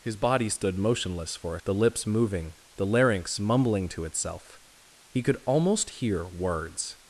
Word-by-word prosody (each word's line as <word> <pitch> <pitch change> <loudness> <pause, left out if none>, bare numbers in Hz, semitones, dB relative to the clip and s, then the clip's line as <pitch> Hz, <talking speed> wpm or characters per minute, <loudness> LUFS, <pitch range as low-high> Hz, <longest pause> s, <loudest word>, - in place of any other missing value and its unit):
His 115 -2 -6
body 120 0 +2
stood 100 -3 -1
motionless 90 -7 -1
for 85 -1 -7
a 85 - -10
the 100 - 0
lips 115 +4 +2
moving, 100 -7 -1 0.2
the 100 - -1
larynx 110 -5 +3
mumbling 105 -4 +2
to 80 0 -7
itself. 80 - -5 0.5
He 125 - -2
could 135 -1 +1
almost 185 +11 +3
hear 95 -8 -2
words. 85 -2 -4
105 Hz, 160 wpm, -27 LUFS, 90-120 Hz, 0.5 s, larynx